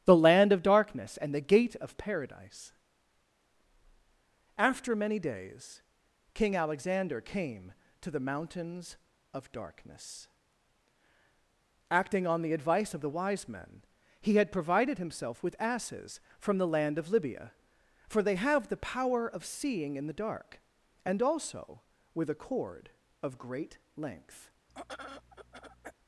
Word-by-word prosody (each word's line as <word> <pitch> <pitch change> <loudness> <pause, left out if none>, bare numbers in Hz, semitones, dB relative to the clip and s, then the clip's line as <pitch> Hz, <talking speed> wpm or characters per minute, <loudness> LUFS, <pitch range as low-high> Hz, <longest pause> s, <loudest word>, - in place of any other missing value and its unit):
THE 185 - +12
LAND 175 +5 +9
OF 195 -4 +5
DARKNESS 210 +1 +4
AND 150 - -5
THE 145 +1 -2
GATE 215 +9 +6
OF - - -12
PARADISE - - -8 1.8
After 250 +1 +2
many 215 0 -1
days 95 - -9 0.5
King 210 -3 +1
Alexander 175 -1 -2
came 115 - -7 0.3
to 185 - -8
the 155 -3 -4
Mountains 165 +5 -7 0.3
of - - -11
Darkness. - - -14 1.6
Acting 185 +2 +2
on 165 0 +1
the 160 -1 -2
advice 165 +6 +1
of 165 - -9
the 150 -1 -3
wise 190 +4 -3
men, - - -15 0.4
he 210 0 +3
had 210 - +4
provided 190 - +2
himself 145 -9 -8
with 180 +2 -4
asses 230 +1 -4 0.2
from 205 -2 0
the 185 -1 +2
land 150 -2 0
of 165 0 -4
Libya, 230 +2 -1 0.6
for 215 -1 +2
they 205 -1 +2
have 285 +9 +2
the 200 - -3
power 250 -2 -1
of 185 - -11
seeing 165 - -4
in 140 +2 -6
the 160 - -7
dark, 215 +3 -8 0.4
and 185 +3 -1
also 300 +4 -2 0.3
with 160 -2 -2
a 150 - -3
cord 355 - -7 0.3
of 140 -3 -7
great 125 +1 -10 0.2
length. - - -12
185 Hz, 130 wpm, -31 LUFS, 160-215 Hz, 1.8 s, THE